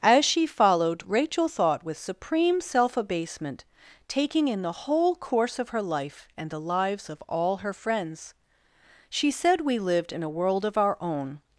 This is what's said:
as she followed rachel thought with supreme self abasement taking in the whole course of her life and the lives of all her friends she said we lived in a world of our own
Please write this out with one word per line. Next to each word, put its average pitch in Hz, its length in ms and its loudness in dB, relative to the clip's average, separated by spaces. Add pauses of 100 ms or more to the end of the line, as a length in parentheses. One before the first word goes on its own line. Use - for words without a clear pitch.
as 247 220 8
she 330 220 2
followed 170 580 2
rachel 302 420 0
thought 165 380 0
with 160 140 -6
supreme 339 640 0
self 247 340 0
abasement 165 680 -6 (420)
taking 294 400 0
in 202 140 -2
the 175 240 -6
whole 330 280 2
course 240 460 0
of 240 100 -4
her 226 120 -2
life 147 440 -4 (120)
and 160 120 -8
the 156 100 -8
lives 185 500 -4
of 151 140 -14
all 175 340 -2
her 196 160 -6
friends 180 600 -6 (760)
she - 200 0
said 349 300 2
we 269 180 0
lived 175 360 0
in 170 100 -4
a 156 60 -4
world 185 340 0
of 214 140 -2
our 202 240 2
own 143 400 -6 (160)